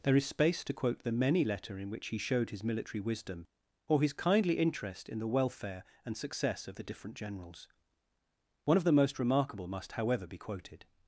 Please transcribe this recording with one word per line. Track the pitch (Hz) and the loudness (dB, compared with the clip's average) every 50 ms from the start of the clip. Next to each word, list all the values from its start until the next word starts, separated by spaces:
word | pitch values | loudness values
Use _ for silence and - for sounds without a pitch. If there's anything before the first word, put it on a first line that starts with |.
| - | 4
There | 143 135 | 6 6
is | 139 135 | 6 4
space | - - - 147 170 175 - - | 2 0 4 4 4 4 0 -4
to | - 143 | -6 -4
quote | - - 123 120 - - | 0 0 0 0 0 -2
the | 120 | 0
many | 113 120 127 135 165 185 143 | 2 2 4 4 4 4 4
letter | 107 104 98 - - 98 | 2 0 -2 -4 -10 -8
in | 95 98 98 | -8 -6 -6
which | 104 - - | -6 -6 -6
he | - 117 | -4 -4
showed | 107 - - 131 123 117 - | -4 -2 0 2 2 2 0
his | 113 95 104 | -4 -4 -2
military | 113 113 110 107 - - 107 | -2 -2 -2 -4 -4 -6 -4
wisdom, | 98 113 113 - - - 90 87 87 _ _ _ _ _ _ _ _ | -2 -2 -4 -4 -4 -8 -10 -10 -10 _ _ _ _ _ _ _ _
or | - 156 139 | 0 2 4
his | 147 147 143 | 4 2 0
kindly | - - 175 196 220 202 180 165 | -2 0 4 4 4 4 2 2
interest | - 165 165 - - - 98 95 - - - | 2 2 0 0 -2 -8 -8 -8 -10 -10 -8
in | - 110 | -6 -4
the | 113 | -2
welfare | 113 117 131 131 123 - - - 101 95 92 - _ _ _ _ | 0 2 2 2 2 -2 -6 -8 -8 -8 -8 -12 _ _ _ _
and | 120 110 | -8 -6
success | - - 139 - - - 127 110 - - | -6 -6 -8 -4 -2 -2 -2 -2 -2 -8
of | 98 92 | -10 -10
the | - 107 | -10 -8
different | - 107 - - 107 - | -8 -10 -10 -10 -12 -10
generals. | - 110 104 101 95 90 85 82 - - _ _ _ _ _ _ _ _ _ _ _ _ _ _ _ _ _ _ _ _ | -8 -8 -8 -8 -8 -10 -12 -14 -16 -20 _ _ _ _ _ _ _ _ _ _ _ _ _ _ _ _ _ _ _ _
One | 143 160 | 4 4
of | 190 160 | 4 6
the | 175 | 6
most | 151 143 139 135 - - | 6 6 6 4 2 0
remarkable | 127 120 131 139 135 - - 98 90 | 0 2 4 2 2 0 -6 -10 -6
must | 87 98 95 - - - | -6 -6 -6 -8 -6 -4
however | - 110 117 127 104 92 | -2 0 0 0 -2 -2
be | 85 92 | -10 -12
quoted. | 87 - - 104 92 - - 82 80 - _ _ _ _ | -12 -8 -8 -8 -8 -10 -14 -18 -20 -20 _ _ _ _